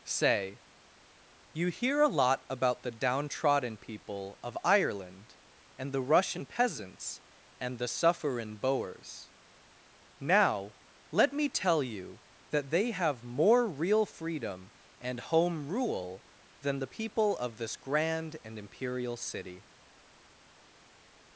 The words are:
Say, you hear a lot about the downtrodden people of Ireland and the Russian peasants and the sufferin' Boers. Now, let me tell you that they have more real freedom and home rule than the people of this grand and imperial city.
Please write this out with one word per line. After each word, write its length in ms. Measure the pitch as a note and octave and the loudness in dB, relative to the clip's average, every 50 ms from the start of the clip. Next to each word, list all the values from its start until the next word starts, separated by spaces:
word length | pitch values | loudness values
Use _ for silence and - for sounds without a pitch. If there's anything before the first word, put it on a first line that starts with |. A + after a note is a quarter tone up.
| _ | _
Say, 580 | - - - D#3 C3+ A#2+ G#2 G2 F#2+ G2+ - - - - - - - - - - - - - - - - - - - - | -6 -2 2 2 4 4 2 0 -6 -10 -14 -20 -20 -20 -20 -20 -20 -20 -20 -20 -20 -20 -20 -20 -20 -20 -20 -20 -10 -4
you 140 | D3+ F3 | -2 -2
hear 340 | F3+ E3+ - A#3+ B3+ C#4+ D4 | -2 0 0 -2 0 4 4
a 60 | D4 | 4
lot 380 | D4+ F#3 D3 B2+ B2 C3+ - - - | 4 6 4 4 4 4 0 -2 -8
about 340 | C3+ B2 B2+ B2+ B2 - - | -2 0 2 2 2 0 -4
the 80 | B2 | -8
downtrodden 840 | A2+ A2 C3+ B2+ B2+ C#3 D3 C#3+ - - - D3 C#3+ C#3+ C3 A#2+ A2 | -4 0 0 0 2 0 -2 -4 -6 0 2 4 4 4 2 -2 -6
people 600 | G#2 - - A2 G#2 - - G2+ G2+ G2 G2 G2+ - - | -8 -8 -10 -10 -10 -6 -6 -6 -4 -6 -6 -10 -8 -10
of 140 | A#2+ A2+ - - | -8 -8 -2 2
Ireland 720 | D#3 G3 G#3 F3 B2+ G#2 G2 F#2 F2+ F#2 F#2+ G#2+ - - - - - - - - - - | 4 4 4 4 2 -2 -4 -8 -10 -14 -18 -20 -20 -20 -20 -20 -20 -20 -20 -20 -20 -12
and 160 | - C3 C#3+ C3 | -8 -6 -2 -2
the 80 | C3+ | -2
Russian 440 | B2+ B2+ D3+ F3 F#3+ - - - C#3 | 2 6 6 4 4 2 -6 -8 -8
peasants 760 | - - - B3 A#3 D#3+ A#2 G2+ F#2 F#2 - - - - - - - - - - - - - | -8 0 0 0 0 0 -6 -10 -12 -12 -10 -10 -10 -10 -12 -16 -20 -20 -20 -20 -20 -10 -6
and 180 | B2+ B2+ B2+ | -6 -6 -4
the 100 | A#2 B2 | -4 -4
sufferin' 720 | A#2+ - - - E3 F3 - - D3 B2+ A#2+ A2+ G#2+ G#2+ | -4 -2 4 4 4 4 4 -2 -2 -2 -2 -4 -6 -6
Boers. 760 | G#2 B2+ C3 C#3 B2+ G#2 F#2 F2+ F#2 - - - - - - - - - - - - - - - - - - - - - - - - | -2 0 0 0 0 -2 -4 -8 -12 -16 -16 -16 -16 -18 -20 -20 -20 -20 -20 -20 -20 -20 -20 -20 -20 -20 -20 -20 -20 -20 -20 -16 -8
Now, 560 | C3+ D3 F3+ G#3 G3+ C#3+ A2+ G2+ G2 G#2 - - - - - - - - | 0 2 4 6 6 4 2 0 -4 -8 -12 -18 -20 -20 -20 -20 -16 -2
let 220 | - F3+ B3+ C4+ C#4 | 4 4 4 4 2
me 160 | C#4+ D4+ C#4 | -2 -2 -2
tell 340 | - - - F#3+ E3 D#3 C3+ | -2 0 2 2 2 4 2
you 380 | B2 A2 G2 F#2 F#2 F#2+ - - - - - - - | 0 -4 -6 -8 -10 -12 -16 -20 -20 -20 -20 -8 -2
that 200 | - D3+ C#3 C3+ | -2 -2 0 2
they 220 | D3+ F3+ A3+ B3 | 0 2 2 0
have 320 | G3+ F3 F#3 D#3 C3+ A#2 A#2 | 0 0 0 0 0 -2 -8
more 440 | A#2+ A#2+ C3+ D#3+ G3+ A#3 B3 A#3+ | -6 0 4 6 6 6 6 4
real 380 | G#3+ D3+ C3+ E3 F#3+ G#3 A3 G#3+ | 0 -2 -2 0 2 4 2 2
freedom 680 | - - - D#3+ E3 E3 D3 A#2 G#2 F#2+ F#2 F#2 G2 - - - - - - | 0 -4 -8 -6 -6 -4 -4 -4 -4 -6 -6 -12 -18 -20 -20 -20 -20 -20 -8
and 200 | B2+ B2+ B2+ A#2 | -6 -6 -6 -6
home 500 | - - E3 D#3+ F3 F3 E3+ D#3 C#3+ C#3 | -4 2 4 4 4 4 0 -2 -4 -4
rule 560 | F3 B3 C4 F3+ A#2 F#2+ F#2 F2+ F#2 G2 - - - - - - - - | -2 -2 0 0 0 -2 -4 -6 -10 -12 -14 -20 -20 -20 -20 -20 -20 -6
than 180 | C#3 C#3+ C#3 C#3 | -4 -2 -2 -2
the 80 | C3+ | -4
people 520 | B2+ - - A3 A3 - A3+ G#3+ G#3 G3 | -6 -4 -6 -6 -2 0 2 2 2 2
of 200 | - B2 A#2+ A2+ | 0 -2 -6 -4
this 180 | G#2+ A#2 A2 - | -6 -6 -6 -6
grand 640 | - - C3 C#3 D3+ D#3+ D#3+ D#3+ D#3+ E3 D#3+ D3 - - | -10 -4 0 0 2 2 0 -2 -2 -4 -6 -10 -10 -12
and 140 | A2 A2 | -10 -10
imperial 580 | G#2+ G#2 - - - C3 B2+ B2+ B2+ B2 A#2+ A#2+ | -10 -10 -12 -8 -6 -4 -4 -2 -2 -2 -4 -4
city. 500 | A#2 - - - G2+ F2+ F#2 F2+ F#2 - - - - - - - - - - - - - - - - - - - - - - - - - - - - - - - - - - - | -6 -8 -8 -8 -8 -8 -8 -12 -14 -16 -20 -20 -20 -20 -20 -20 -20 -20 -20 -20 -20 -20 -20 -20 -20 -20 -20 -20 -20 -20 -20 -20 -20 -20 -20 -20 -20 -20 -20 -20 -20 -20 -20 -20